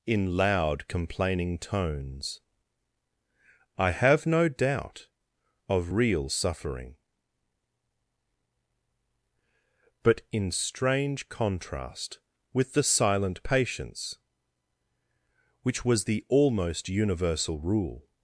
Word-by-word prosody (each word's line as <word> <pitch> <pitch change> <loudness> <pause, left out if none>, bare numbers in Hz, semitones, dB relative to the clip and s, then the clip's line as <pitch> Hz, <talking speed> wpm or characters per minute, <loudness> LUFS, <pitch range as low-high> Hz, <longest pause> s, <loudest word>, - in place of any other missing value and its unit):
in 100 -6 +1
loud, 95 -6 +2
complaining 90 0 -2
tones, 75 -9 -5 1.4
I 95 -1 +3
have 140 - +5
no 165 +1 +4
doubt 135 -1 -2 0.6
of 90 -2 0
real 100 - +2
suffering, 65 +2 -3 3.1
but 115 - +5
in 100 -6 -2
strange 135 +7 0
contrast 90 - -5 0.3
with 130 +1 0
the 145 - +4
silent 100 -5 +3
patience 130 -4 -1 1.5
which 125 -1 -1
was 120 -5 +3
the 110 0 -2
almost 110 - +3
universal 90 -6 0
rule. 85 - -2
95 Hz, 80 wpm, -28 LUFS, 85-125 Hz, 3.1 s, have